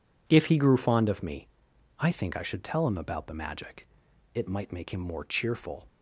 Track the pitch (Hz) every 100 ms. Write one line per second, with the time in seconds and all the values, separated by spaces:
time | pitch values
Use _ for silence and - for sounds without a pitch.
0 | _ _ _ 156 - 160 139 127 - 117
1 | 107 98 85 71 - _ _ _ _ -
2 | 170 - 90 - - 95 - 160 156 92
3 | 76 80 - 80 76 73 - - _ _
4 | _ _ _ - 95 98 101 90 82 98
5 | 87 80 - - 117 117 - 76 - _